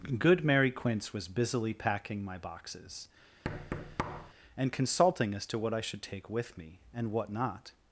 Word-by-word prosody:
Good 175 +6 +7
Mary 135 -3 +7
Quince 115 -4 -2
was 105 -5 -5
busily 115 +2 0
packing 100 -1 -2
my 95 -1 -8
boxes, 90 - -11 1.5
and 130 -1 0
consulting 130 - +4
as 100 0 -5
to 115 - -3
what 115 +1 -1
I 110 - 0
should 100 -2 -5
take 100 0 -10
with 120 0 -4
me, 85 +1 -16
and 115 -2 -3
what 110 -2 -1
not. 125 +5 -4
115 Hz, 160 wpm, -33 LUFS, 100-125 Hz, 1.5 s, Good